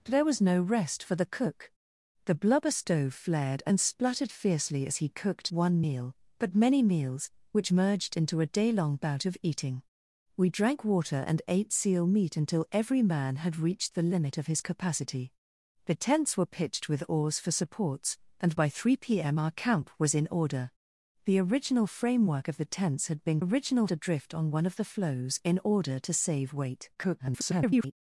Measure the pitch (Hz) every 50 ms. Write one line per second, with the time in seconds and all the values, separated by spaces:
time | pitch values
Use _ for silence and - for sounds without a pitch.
0 | _ - 240 277 302 311 269 - 202 185 180 180 180 185 233 233 175 139 - -
1 | - - 185 170 180 - - - 254 165 - _ - - _ _ _ _ _ _
2 | _ _ _ _ _ - 175 147 - 208 262 294 - 311 - - - - 175 151
3 | 139 135 131 - - 180 165 151 139 135 135 135 - - 202 185 - - - -
4 | 247 254 247 - 285 220 - - - 202 170 147 - - 147 139 135 - - -
5 | 160 143 _ - - 202 180 - - - 170 170 175 180 175 170 160 156 135 127
6 | 123 127 - _ - _ _ _ 240 190 175 208 226 254 277 277 247 208 180 160
7 | 139 127 127 139 - - _ - - _ - 208 196 - 180 180 190 196 208 180
8 | - - - 170 160 151 175 160 160 151 - 208 214 233 233 202 165 147 143 139
9 | - 156 143 139 - 190 180 - - 170 143 - - 135 127 127 _ _ _ _
10 | _ _ _ _ _ _ _ - 180 180 - - 202 233 294 285 - 214 202 180
11 | 156 - 151 135 131 - 160 156 - - 180 190 214 - - - - 202 185 175
12 | 170 175 196 214 190 156 - 160 151 - 170 165 160 _ - 208 226 - 269 262
13 | 233 190 170 147 135 131 135 143 165 180 156 165 156 165 190 - - - _ 180
14 | 170 170 196 175 151 139 - 165 139 - 160 - - - 175 - 185 180 151 -
15 | 139 - - 127 127 127 _ _ _ _ _ _ _ _ _ _ _ - 165 -
16 | - 226 285 320 302 - - - 175 - - - 170 - - - - - 151 139
17 | 175 - 170 156 151 151 151 - - 175 156 - 175 - - - 208 151 135 -
18 | - - - _ - - - _ - 175 156 - 156 147 - - - 233 269 -
19 | - - 226 180 156 143 151 156 151 160 - - - 240 226 160 131 - - _
20 | 156 147 - 151 151 - - 175 160 143 143 131 127 127 _ _ _ _ _ _
21 | _ _ _ _ _ - 190 190 185 175 233 285 - - 262 240 220 - - -
22 | - 240 247 247 214 175 147 135 - - 147 - 156 - - - 196 170 135 135
23 | - - 160 147 _ 165 156 151 180 175 220 277 277 - 269 247 220 180 180 151
24 | - - 170 143 - _ - 160 160 156 147 156 165 185 - - 208 - - 214
25 | 190 156 135 127 127 131 - - _ 170 175 185 - 208 208 202 170 139 131 135
26 | - - 170 - - - 156 139 135 127 147 143 139 127 131 _ - - _ -
27 | - 190 - - 131 131 123 - - - 185 185 254 220 269 240 - 135 - _
28 | _